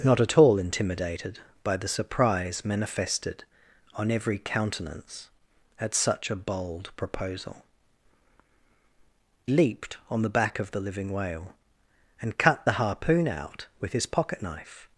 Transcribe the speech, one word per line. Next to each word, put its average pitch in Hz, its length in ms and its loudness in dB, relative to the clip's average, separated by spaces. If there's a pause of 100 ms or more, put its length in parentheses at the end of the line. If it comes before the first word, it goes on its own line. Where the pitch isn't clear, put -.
Not 127 160 6
at 117 180 4
all 135 200 10
intimidated 90 800 -4 (240)
by 98 140 0
the 98 100 -6
surprise 92 760 0
manifested 101 800 -4 (520)
on 107 140 -2
every 113 300 -2
countenance - 920 -4 (500)
at 110 140 -4
such - 380 0
a 110 40 -2
bold 92 600 -6
proposal, - 720 -6 (1800)
leaped 135 520 2 (100)
on 113 140 0
the 107 80 0
back 110 280 0
of 101 120 -6
the 104 100 -4
living 98 320 -6
whale, 92 400 -4 (680)
and 117 160 -2
cut - 280 4
the 110 100 2
harpoon 131 540 0
out 78 380 -6 (140)
with - 140 -4
his 120 120 0
pocket - 380 -2
knife. - 440 -10 (100)